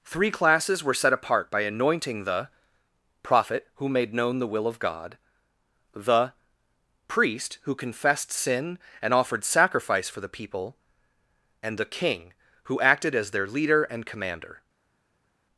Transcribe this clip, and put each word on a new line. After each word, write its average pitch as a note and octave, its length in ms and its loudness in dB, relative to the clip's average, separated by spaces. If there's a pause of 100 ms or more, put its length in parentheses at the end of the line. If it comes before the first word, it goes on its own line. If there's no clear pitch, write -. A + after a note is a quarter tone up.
Three G3+ 280 -2
classes D#3+ 520 2
were C3+ 100 0
set C3 200 4
apart A#2 360 0
by G#2 120 0
anointing A2+ 640 0
the G2 240 -2 (720)
Prophet, A#2 520 2
who C#3 120 -6
made B2 260 0
known A#2+ 260 0
the B2 80 -2
will G#2+ 180 -2
of A2+ 140 -4
God; E2+ 400 -6 (720)
the A#2 400 2 (760)
Priest, B2+ 560 -2
who C#3 120 -4
confessed C#3 560 -2
sin D3 480 -2 (200)
and A2+ 140 0
offered B2 300 2
sacrifice C3+ 680 2
for - 100 -12
the G2 100 -8
people; G2+ 460 -10 (840)
and A2 160 -4
the - 80 0
King, F#2 480 -4 (300)
who C3 180 -2
acted C#3+ 320 4
as G#2+ 160 0
their G2+ 160 0
leader D3+ 380 0
and A#2 240 -8
commander. F#2 560 -8 (960)